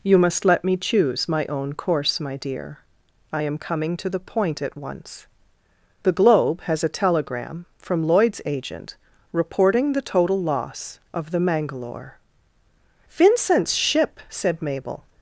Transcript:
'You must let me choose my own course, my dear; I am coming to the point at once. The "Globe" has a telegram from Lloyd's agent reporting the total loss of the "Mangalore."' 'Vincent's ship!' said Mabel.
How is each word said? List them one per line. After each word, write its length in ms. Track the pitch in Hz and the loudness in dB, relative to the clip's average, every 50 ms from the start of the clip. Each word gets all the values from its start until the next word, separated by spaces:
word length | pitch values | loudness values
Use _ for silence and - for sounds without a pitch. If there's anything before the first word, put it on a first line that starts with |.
| _ | _
'You 140 | 196 196 | 6 6
must 280 | 180 180 175 - - - | 6 6 4 2 2 4
let 180 | 190 180 - - | 4 4 4 2
me 140 | 185 185 | -2 -2
choose 520 | 185 - - - 214 165 131 - - - - | -2 -2 0 2 2 2 2 0 -4 -4 -2
my 160 | 160 156 - | -2 -2 -2
own 280 | - 147 139 139 139 143 | -4 -4 -6 -4 -6 -8
course, 460 | - - - 175 147 143 - - - | -6 -2 0 0 0 0 -2 -4 -4
my 160 | 156 139 135 | -6 -8 -8
dear; 440 | 139 - 143 131 - - 147 147 - _ _ _ _ _ _ _ _ _ _ | -6 -6 -6 -6 -6 -8 -10 -14 -16 _ _ _ _ _ _ _ _ _ _
I 120 | - 151 | -4 -4
am 160 | 151 147 147 151 | -2 -2 -4 -6
coming 400 | - - 175 156 156 160 175 - | -4 -4 -4 -2 -2 -2 -4 -4
to 100 | - 185 | -4 -4
the 100 | 180 180 | -4 -6
point 440 | - - - 226 208 170 147 - | -8 -4 -2 -2 0 0 -2 -4
at 160 | 143 131 - 143 | -6 -8 -8 -10
once. 480 | 143 135 139 139 - - - - - _ _ _ _ _ _ _ _ _ _ _ _ _ _ _ - | -10 -10 -12 -12 -14 -18 -20 -20 -20 _ _ _ _ _ _ _ _ _ _ _ _ _ _ _ 0
The 100 | 190 165 | 0 2
"Globe" 480 | - 190 240 233 165 120 131 165 - | 6 6 6 6 6 4 2 -2 -4
has 200 | - - 160 151 | -2 -2 -2 0
a 60 | - 156 | 0 -4
telegram 760 | - - 202 185 170 156 143 - 131 120 120 123 147 170 175 _ _ _ | -2 0 0 2 2 0 -2 -2 -6 -6 -6 -8 -10 -12 -14 _ _ _
from 280 | - - 185 165 160 156 | -6 -4 -2 -2 2 4
Lloyd's 320 | 165 190 226 233 - - - | 4 4 4 2 0 -4 -6
agent 500 | 143 147 135 127 - - 85 - - - _ _ _ _ _ _ _ - | -6 -6 -6 -6 -10 -12 -12 -14 -16 -20 _ _ _ _ _ _ _ -2
reporting 580 | 170 165 - - - 190 190 196 240 277 294 | -2 -2 -2 0 2 2 4 4 2 0 0
the 80 | 269 277 | -2 -4
total 400 | 262 - - 185 175 185 190 196 | -4 0 2 2 2 2 0 -2
loss 600 | 180 156 143 127 123 139 - - - - - _ _ _ | 0 -2 -2 -2 -4 -6 -10 -14 -16 -16 -18 _ _ _
of 200 | - 175 156 156 | -8 -8 -6 -4
the 80 | 175 175 | -2 0
"Mangalore."' 760 | 180 180 165 156 151 139 139 127 120 120 - - 127 131 - _ _ _ _ _ _ _ _ _ _ _ _ _ _ _ _ _ _ _ | 0 2 0 0 -2 -4 -8 -10 -10 -10 -10 -12 -14 -16 -20 _ _ _ _ _ _ _ _ _ _ _ _ _ _ _ _ _ _ _
'Vincent's 640 | - - 330 403 480 480 - - 370 247 165 - - | 0 4 6 6 6 4 2 0 0 0 2 -2 -4
ship!' 480 | - - - - 302 311 - _ - - - | -2 -2 0 2 0 0 0 _ -20 -20 -16
said 320 | - - - 185 165 160 | -12 -2 -2 -2 -2 0
Mabel. 460 | 156 147 139 135 - 123 131 151 _ _ _ _ | -4 -4 -4 -6 -6 -10 -12 -12 _ _ _ _